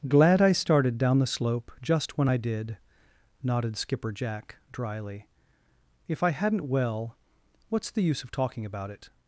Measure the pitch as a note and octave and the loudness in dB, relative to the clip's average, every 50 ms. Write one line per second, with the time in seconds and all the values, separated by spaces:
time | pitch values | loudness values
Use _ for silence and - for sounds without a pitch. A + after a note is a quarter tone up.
0 | - C3 C#3 C#3+ D3+ E3+ F#3 F#3+ G3 G3 F3+ - - - D#3+ D3 C3 B2+ A#2 A2+ | 0 4 6 6 8 8 6 6 6 4 4 2 2 4 4 4 4 2 0 0
1 | B2+ B2+ C3 C3+ C3+ B2 - - A#2+ A#2 A#2 A#2+ - - - - - D#3 E3 D#3 | 2 4 4 4 2 2 -2 -4 -2 -2 -2 -2 -6 -10 -20 -12 -2 -2 0 0
2 | - - - - C#3 C3+ B2+ B2 A2 A#2 A2+ G#2+ A2 A2+ A2 - _ _ _ _ | -2 -4 -2 0 2 2 2 0 -2 -4 -4 -4 -6 -8 -10 -12 _ _ _ _
3 | _ _ _ _ _ _ _ _ C3+ B2+ A#2+ A#2+ A#2 A2+ G#2+ - - - C3+ - | _ _ _ _ _ _ _ _ -4 -2 -2 0 -2 -2 -6 -6 -4 -6 -6 -4
4 | - A2+ G#2 - B2+ A2+ G#2+ G#2+ - - - _ _ _ - - B2 G#2+ G#2+ G#2+ | -4 -8 -6 -6 -6 -6 -6 -8 -10 -16 -20 _ _ _ -10 -8 -6 -6 -6 -8
5 | G#2+ G2+ G2+ G2+ - _ _ _ _ _ _ _ _ _ _ _ _ _ _ _ | -8 -10 -12 -12 -16 _ _ _ _ _ _ _ _ _ _ _ _ _ _ _
6 | _ - D#3+ - F3+ F3 D3 C3+ G3 G#3+ G#3+ G3 D3 C3 C3 C3+ B2+ A#2+ A2 A2 | _ -8 -4 0 0 -2 0 0 0 0 0 0 -2 0 0 0 0 0 -2 -4
7 | A#2 A#2 - _ _ _ _ _ _ _ _ _ _ _ A3 A3 - - _ A3 | -8 -8 -12 _ _ _ _ _ _ _ _ _ _ _ -4 -4 -4 -2 _ 0
8 | F#3+ E3 C#3+ - - A#2+ - - C3 B2 - A#2 G#2+ G#2 G#2 G2+ G2 G2 G#2 - | 2 2 0 -2 -4 -8 -4 -2 -2 -2 -2 -8 -8 -8 -6 -8 -8 -8 -10 -14
9 | - - _ _ _ | -18 -20 _ _ _